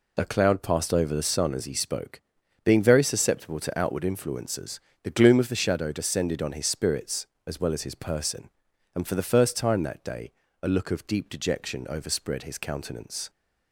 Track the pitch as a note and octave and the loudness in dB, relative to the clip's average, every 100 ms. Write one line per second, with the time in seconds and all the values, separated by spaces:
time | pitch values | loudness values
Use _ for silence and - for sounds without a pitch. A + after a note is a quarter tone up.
0 | _ - E2+ - G2 G2 - E2 - F2 | _ -6 -2 2 4 2 2 0 2 0
1 | D#2 D2+ - - E2 C2 C#2 C2+ - A#1+ | 2 -2 -2 0 -2 -2 -6 -6 -4 -6
2 | G1+ - _ _ _ _ - A2 G#2 B2+ | -8 -16 _ _ _ _ 4 6 8 6
3 | C#3+ G#2+ - - - D#2 - - F2 D2 | 6 0 0 -2 -4 -6 -4 -2 -2 -2
4 | F2+ F#2+ D#2 B1 - - G1+ - _ _ | -4 -4 -6 -8 -8 -10 -10 -14 _ _
5 | - G2 A#2 B2 A#2+ A#2+ - F2 D#2 D2+ | -6 8 10 10 4 -2 0 0 -2 -4
6 | - F#2+ F2 D#2+ D2+ D2 - - F#2+ C#2+ | -2 0 0 -2 -4 -4 -4 0 0 0
7 | - - - _ - E2 F2 D#2 C2+ - | -4 -8 -8 _ -12 -4 -2 -2 -6 -10
8 | - D#2 - - - _ _ _ _ F2 | -6 -4 -4 -8 -14 _ _ _ _ -8
9 | F2 F#2+ - A#2+ B2 - A#2 G#2+ D2 - | -2 -4 2 4 4 2 0 0 -2 -6
10 | - A#1+ A#1 _ _ _ F#2 F#2+ - E2+ | -10 -10 -12 _ _ _ 0 0 0 -6
11 | - G#2 - D2 E2+ - - C2 B1+ D#2 | -2 -4 -4 -6 -4 -4 -6 -10 -8 -8
12 | - - - C2+ - - - C#2+ - A#1+ | -6 -6 -4 -6 -6 -10 -8 -8 -8 -12
13 | A1 - - _ _ _ _ | -10 -10 -12 _ _ _ _